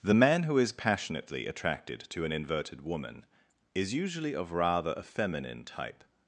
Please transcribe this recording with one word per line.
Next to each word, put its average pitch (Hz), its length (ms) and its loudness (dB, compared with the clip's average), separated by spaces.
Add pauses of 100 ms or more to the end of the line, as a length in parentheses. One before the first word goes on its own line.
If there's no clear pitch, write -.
The 101 120 8
man 147 320 8
who 151 120 2
is 120 140 4
passionately 76 720 -2
attracted - 640 -4
to 85 120 -4
an 80 80 -2
inverted 76 520 -4
woman 69 420 -8 (500)
is 95 180 -2
usually 160 400 -4
of 85 200 -4
rather 85 420 2
a - 80 -8
feminine 69 640 -4
type. - 400 -10 (220)